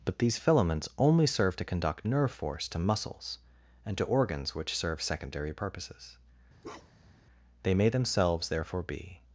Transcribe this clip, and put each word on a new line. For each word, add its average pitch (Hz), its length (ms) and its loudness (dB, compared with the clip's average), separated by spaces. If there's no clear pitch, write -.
But - 140 -2
these 120 200 2
filaments 87 580 4
only 156 300 6
serve 95 300 2
to 87 80 -4
conduct 82 400 -2
nerve 135 260 2
force - 400 -6
to - 80 -6
muscles - 600 -2
and 98 140 -6
to 104 60 0
organs 104 500 0
which - 220 -6
serve 82 260 -4
secondary 73 520 -6
purposes. - 640 -10
They 95 120 4
may 101 140 6
themselves 101 600 2
therefore 85 340 -2
be - 400 -10